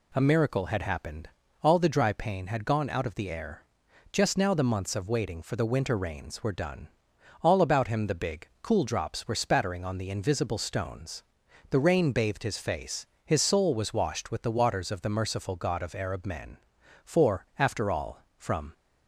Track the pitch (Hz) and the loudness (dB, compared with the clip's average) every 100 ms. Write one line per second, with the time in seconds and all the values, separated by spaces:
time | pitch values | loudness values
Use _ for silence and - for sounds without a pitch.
0 | _ - 135 160 147 104 90 104 101 87 | _ 2 4 6 4 0 -2 -2 -2 -4
1 | 82 78 78 _ _ _ 151 175 170 139 | -4 -12 -14 _ _ _ 4 6 4 4
2 | 113 101 117 95 92 113 107 147 139 127 | 2 0 -4 -6 -4 -4 0 0 0 -2
3 | 123 104 95 80 76 - _ _ _ _ | -4 -4 -6 -6 -8 -12 _ _ _ _
4 | - - 196 185 196 170 127 107 92 110 | -6 0 2 2 2 2 2 0 -2 -6
5 | 92 117 95 82 - 117 113 131 135 110 | -2 -2 -2 -8 -8 -2 0 0 0 0
6 | 90 73 62 - 110 92 80 67 82 _ | -2 -6 -12 -6 -4 -4 -6 -8 -16 _
7 | _ _ - - 160 190 151 147 117 110 | _ _ -20 0 4 6 6 4 4 0
8 | 104 90 87 80 - _ - 220 127 107 | 0 -2 -4 -6 -14 _ 0 2 2 -2
9 | 78 - - 110 - 143 98 87 92 92 | -2 -8 -6 -4 2 2 2 -4 -6 -6
10 | 92 101 95 - 131 107 - - 85 57 | -4 -2 0 0 -2 -4 -4 -4 -6 -10
11 | 80 - _ _ _ - - 139 156 185 | -14 -16 _ _ _ -20 0 2 4 4
12 | 160 120 107 101 110 - - 82 - - | 4 2 0 -2 -6 -4 -4 -6 -6 -12
13 | - _ _ 156 - 196 190 113 104 110 | -12 _ _ 2 4 4 4 2 0 0
14 | 82 - - 117 123 113 120 98 87 98 | -2 -4 -6 -4 -2 2 2 2 -4 -4
15 | 107 107 110 107 - 90 98 85 87 98 | -2 0 0 -4 -6 -4 -2 -2 -4 -6
16 | 95 95 95 78 58 - _ _ _ - | -4 -4 -6 -8 -10 -18 _ _ _ -20
17 | - 170 131 98 _ - 139 - 101 80 | 0 4 6 4 _ 0 0 2 -2 -2
18 | 60 - _ _ - 90 73 - _ _ | -4 -12 _ _ -4 -4 -4 -16 _ _